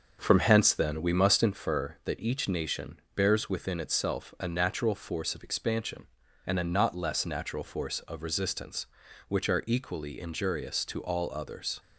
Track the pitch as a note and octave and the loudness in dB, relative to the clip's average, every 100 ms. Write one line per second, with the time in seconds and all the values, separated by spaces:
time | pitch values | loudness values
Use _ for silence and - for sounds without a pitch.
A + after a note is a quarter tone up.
0 | _ - - F#2+ G#2 G#2+ - - D#2 D2+ | _ -12 6 6 8 8 6 2 0 2
1 | E2+ F2 G2 - A2 - - D2 C#2+ - | 2 4 4 6 2 0 -2 -2 -2 -6
2 | - - A2+ C3+ - F2 D#2 - D2+ - | -6 -4 -2 -2 -2 -2 -2 -4 -8 -12
3 | _ - G2 G#2+ - F#2 - E2+ D#2 - | _ 2 4 4 2 -2 -2 -4 -2 -2
4 | F2+ C2 - - F2+ E2+ F2+ - A#2 G2+ | 0 -2 -6 -6 -4 0 0 2 0 0
5 | - E2 D#2+ - - - A#2 A2+ - - | -4 -4 -4 -8 -8 -4 -2 -2 -4 -12
6 | - _ _ _ - F#2 F2 F2+ A2+ F2+ | -16 _ _ _ -2 0 2 2 2 2
7 | E2 D2+ F2 D2 - D2+ C#2+ D#2 C#2 - | -2 -2 -2 -4 -4 -6 -4 -4 -4 -6
8 | - D#2+ D#2+ F2+ F#2+ - - - - - | -8 -8 -4 -2 -2 -4 -8 -8 -10 -18
9 | - - - G2 - F2+ - B2 - E2 | -20 -20 -2 0 2 0 2 -2 0 -6
10 | D2 A1+ E2+ E2 G2 D#2+ C#2 - - - | -4 -6 -6 -2 0 0 -2 -6 -4 -6
11 | F2+ F2 F2 D2+ D2 G1+ - - _ | -2 -2 -2 -4 -6 -8 -8 -8 _